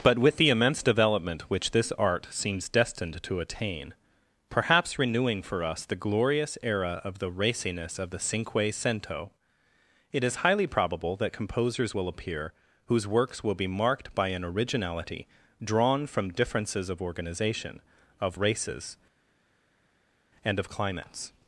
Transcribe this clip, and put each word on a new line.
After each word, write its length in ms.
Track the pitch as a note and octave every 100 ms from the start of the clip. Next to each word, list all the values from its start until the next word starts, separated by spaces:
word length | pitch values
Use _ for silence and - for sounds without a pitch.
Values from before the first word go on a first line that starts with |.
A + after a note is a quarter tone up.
But 140 | B2 A#2
with 200 | C3+ -
the 120 | D3+
immense 320 | A2+ B2 D#3
development 680 | - A2 A2 G#2 F2 E2 -
which 220 | F#2+ -
this 200 | A2+ -
art 360 | - G2 F2 -
seems 380 | - G#2 G2 -
destined 520 | A#2 A#2 - E2+ D#2+
to 180 | - F#2
attain, 540 | D#2+ - G#2 D#2+ D#2+ - _ _ _ _ _
perhaps 480 | - - E3+ - -
renewing 460 | B2+ A#2 B2+ G2+
for 180 | - F#2+
us 240 | E2 E2
the 120 | - F#2+
glorious 600 | G#2 G#2 B2+ D3 D3+ -
era 380 | A#2+ G#2 F2+ F2
of 160 | G2+ F#2+
the 120 | F#2+
Raciness 680 | F2+ G#2+ A#2 - F2 E2 -
of 120 | F2+
the 80 | F2+
CINQUE 520 | - G#2+ A2+ A2+ G#2+
CENTO, 600 | - B2 A2 - D2+ F#2 _ _ _ _ _ _ _ _
it 100 | C#3+
is 140 | B2 -
highly 300 | F3 G3+ F#3
probable 500 | - F2+ E2+ E2+ F#2+
that 160 | G#2+
composers 640 | - G#2 - A#2+ A#2 A2+ G2+
will 120 | F2+
appear 460 | E2 - D#2 D#2 _ _ _ _
whose 220 | A#2+ G2+
works 340 | A2 C3 -
will 140 | A2 F#2
be 120 | F#2+
marked 460 | F#2+ A#2 C3 -
by 140 | - F#2+
an 160 | F2+
originality 840 | F2 F#2 B2 B2+ F2+ E2+ E2+ E2 - _ _ _
drawn 420 | A2 A2 B2 C3+ D3
from 240 | - F#2+
differences 600 | F2 A#2+ A2+ G#2 G2+ F2+
of 120 | F2+
organization, 800 | F2+ E2+ E2+ E2+ G#2+ A2 - - _ _ _ _
of 200 | G2 F2+
races, 600 | G#2 A2+ - A#1+ - - _ _ _ _ _ _ _ _ _ _ _ _ _ _
and 120 | G#2+ G2+
of 120 | -
climates. 640 | - G2+ F2 - - - _